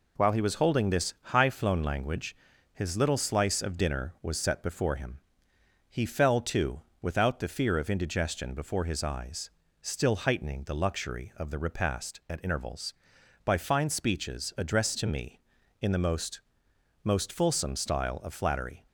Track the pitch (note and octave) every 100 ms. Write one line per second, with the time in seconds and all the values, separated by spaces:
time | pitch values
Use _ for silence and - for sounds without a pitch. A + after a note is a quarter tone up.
0 | _ - G#2 A2 G#2 - D#3+ C#3 G2+ F#2
1 | - - - B2 C3 - G#2+ F2+ D2+ C#2+
2 | C2+ D#2+ - - _ _ _ - G2 F#2
3 | C#3+ C#3 - G#2+ G2+ - G2+ F2 F2+ C2+
4 | C2+ - E2 D#2 - D2+ - - F2 C2
5 | B1+ C2+ _ _ _ _ _ _ _ -
6 | A2+ - C#3 A#2+ A#2+ A2+ C#2+ C#2 _ _
7 | F2+ G2+ A#2 - F#2 - B2+ E2 D2+ G2
8 | E2+ F2+ E2 - B1+ C2+ D2 G2 E2+ D#2
9 | D2+ C2 B1 E2 - _ _ _ - -
10 | C3+ G#2 - A#2+ D2+ C2+ C#2 D2 F#2+ -
11 | - A#1+ - - D#2 D2+ E2 - E2 A#1+
12 | - - - E2 F#2 D2+ A#1+ - - _
13 | _ _ - _ - G2 - C#3 D3+ -
14 | A#2+ F#2+ - B1 - - D#2+ A2 A2 -
15 | F#2+ D2 A#1+ _ _ _ _ _ G#2 F#2
16 | F2 E2 - - _ _ _ _ _ _
17 | G#2+ G2 - - E3+ - C#2+ C2+ - C#2+
18 | B1+ B1+ F2+ - F2+ C2+ B1+ - _